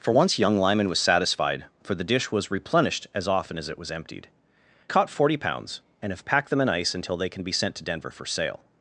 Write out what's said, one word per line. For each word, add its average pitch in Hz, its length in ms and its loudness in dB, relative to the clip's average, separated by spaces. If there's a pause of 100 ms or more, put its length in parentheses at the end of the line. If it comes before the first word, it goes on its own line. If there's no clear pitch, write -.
For 117 120 2
once 151 280 4
young 104 180 4
Lyman 101 300 4
was 85 140 0
satisfied, 80 640 2 (180)
for - 100 -4
the 87 120 -4
dish 123 260 0
was 101 180 0
replenished 104 640 0
as 92 140 -4
often 92 300 -2
as 76 100 -8
it 76 100 -10
was 80 140 -12
emptied. - 380 -12 (580)
Caught - 240 2
forty 151 260 4
pounds, 67 440 -6 (200)
and 101 100 -6
have 90 140 -10
packed 139 240 2
them 139 120 2
in 127 80 2
ice 87 260 0
until 92 200 -4
they 90 140 -2
can 95 140 -8
be 92 80 -6
sent 95 240 -2
to - 80 -14
Denver 80 260 -6
for - 160 -14
sale. - 380 -6 (180)